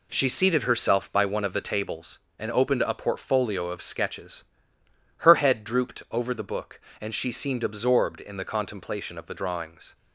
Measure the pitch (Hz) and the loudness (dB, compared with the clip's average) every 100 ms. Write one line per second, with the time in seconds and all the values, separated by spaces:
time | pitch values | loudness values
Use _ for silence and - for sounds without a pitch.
0 | _ - 135 - 190 160 123 117 - 98 | _ -2 0 2 2 2 2 0 4 2
1 | - 101 101 104 101 98 - 104 92 82 | 4 2 2 0 0 -2 -2 -4 -2 -6
2 | - - _ - 113 117 131 131 120 113 | -8 -18 _ -8 -2 2 2 2 0 0
3 | 120 110 - 131 120 95 87 87 - - | -2 -2 2 2 2 0 -2 -4 -6 -4
4 | 101 - 87 - - _ _ _ _ _ | -4 -4 -12 -16 -16 _ _ _ _ _
5 | _ _ 165 160 143 117 104 123 123 - | _ _ 6 6 6 2 2 0 0 -6
6 | - 117 120 113 104 101 - - - - | -4 -4 -2 -4 -4 -6 -6 -20 -20 -10
7 | 110 110 127 113 143 127 110 104 120 123 | -6 -4 -4 -2 -2 -2 -2 0 4 4
8 | 90 78 - 98 95 107 101 104 - 107 | 2 -4 -10 -8 -4 -4 -4 -8 -6 -6
9 | - 85 - 87 95 87 80 80 - - | -6 -10 -10 -6 -4 -4 -6 -12 -18 -18
10 | _ | _